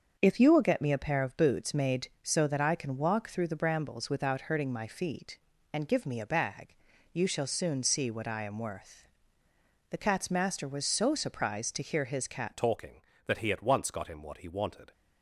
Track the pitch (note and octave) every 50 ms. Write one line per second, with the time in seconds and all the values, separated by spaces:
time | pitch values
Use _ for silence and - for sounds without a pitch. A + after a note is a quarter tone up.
0 | _ _ _ _ - G3 - - A#3+ C#4+ E4+ D#4+ A3+ - E3 - - D3 C#3+ C3+
1 | - D3+ C#3+ C#3 C3+ C3 - - E3 C#3+ A2+ - - - - D3 C#3 C3 B2+ B2+
2 | - - _ _ _ - - E3 D3+ C#3+ D3 C#3+ D3 D3+ E3+ - - C#3 C3 C3
3 | D3 E3 G3+ A3+ A3 - - F#3 F3 D#3+ D#3+ D3+ E3 E3 D#3+ D#3 D3+ B2 A2+ A#2
4 | - - C#3+ C#3 D3 C3+ C3 C3+ - - D#3+ D3+ C#3+ C3 B2 A2+ A2+ A2+ - -
5 | F#3 E3 A2+ - - - - _ _ _ _ _ _ _ - D3+ D3+ - A#3+ C4
6 | - C#3+ B2 A#2 G#2 - D#3+ E3 C#3 G#2 F#2+ - D2+ - - _ _ _ _ _
7 | _ _ _ E3+ F#3 F#3 - - C#3 C3 - - F#3 E3+ C#3+ C3 B2 - - D#3
8 | C#3 A#2 A2 A2+ A2 A#2 A2 A2 G#2+ G2+ G#2 G#2+ A#2 A2 G2 F#2+ - - - -
9 | - _ _ _ _ _ _ _ _ _ _ _ _ _ _ _ _ _ - -
10 | - A3 G3 F#3 - - F3+ F3+ F#3 G3 - - - C#3 C#3 C#3+ C#3 - - -
11 | G3+ C4+ D#4 - - - - - B2+ G#2+ G#2 G#2 A#2 - - - C#3+ - - D#3
12 | C#3 A#2 C#3+ C3 C3 - - - A#2+ - - - - A#2 G#2+ - - C#2 - -
13 | _ _ _ _ _ - G#2 - - G#2+ F#2+ - G2+ A#2 C3+ A2 - - - E2+
14 | D2+ - E2 D2+ D2+ D2+ D2+ - - F2 E2 G2 G#2 F2+ - - - - _ _
15 | _ _ _ _